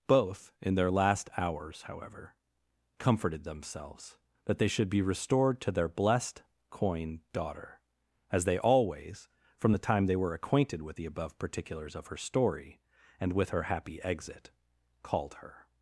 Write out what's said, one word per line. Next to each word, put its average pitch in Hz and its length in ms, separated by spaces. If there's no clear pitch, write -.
Both, 104 540
in 95 140
their 92 160
last 98 460
hours, 78 460
however, - 520
comforted 87 460
themselves, 76 720
that - 120
they 107 100
should 101 220
be 101 120
restored 127 600
to - 100
their 90 160
BLESSED 104 540
coin 80 520
daughter, - 480
as 90 140
they 90 120
always 104 680
(from 113 140
the 101 80
time 101 280
they 92 100
were 92 180
acquainted 135 480
with 78 160
the 82 100
above 80 320
particulars 80 580
of 78 120
her 78 100
story, 87 640
and 92 120
with 92 180
her 85 140
happy 82 380
exit) - 480
called 73 340
her. - 320